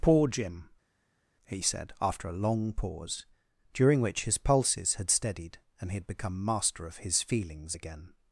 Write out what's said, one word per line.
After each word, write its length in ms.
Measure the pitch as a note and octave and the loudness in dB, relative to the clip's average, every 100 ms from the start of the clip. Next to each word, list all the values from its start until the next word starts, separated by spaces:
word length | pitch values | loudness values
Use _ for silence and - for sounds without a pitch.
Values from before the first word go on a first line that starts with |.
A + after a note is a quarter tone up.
"Poor 260 | E3 D#3+ D3 | 8 6 6
Jim!" 440 | A#2+ G2 F2 E2 - _ _ _ _ _ _ _ | 0 -6 -8 -14 -20 _ _ _ _ _ _ _
he 140 | G2 | -2
said, 320 | - - - - | -2 -2 -10 -2
after 280 | F#2+ - F2 | -2 -2 -6
a 40 | |
long 400 | F2 G#2 A2+ A2 | -2 0 0 0
pause, 540 | G#2+ F#2+ E2 E2 - - _ _ _ _ | -2 -4 -6 -8 -10 -10 _ _ _ _
during 280 | - C3 D3 | 4 6 6
which 240 | A2 - | 2 0
his 140 | - - | -2 0
pulses 560 | - C#3 - - - | 4 4 4 0 -2
had 160 | - F#2 | -2 0
steadied 480 | - A2+ F2 E2+ - _ _ | 0 0 -6 -10 -14 _ _
and 100 | F2+ | -6
he 40 | |
had 120 | G2 F#2 | -6 -6
become 380 | F#2+ G2+ F#2 | -6 -4 -2
master 420 | G2+ A2 - - E2 | -2 0 0 -4 -12
of 120 | - | -10
his 240 | F#2+ E2 | -2 -2
feelings 520 | - A#2 F2 D2+ D#2 | 0 -2 -2 -10 -10
again. 420 | D#2+ D#2+ D#2 E2+ - _ | -10 -10 -12 -16 -20 _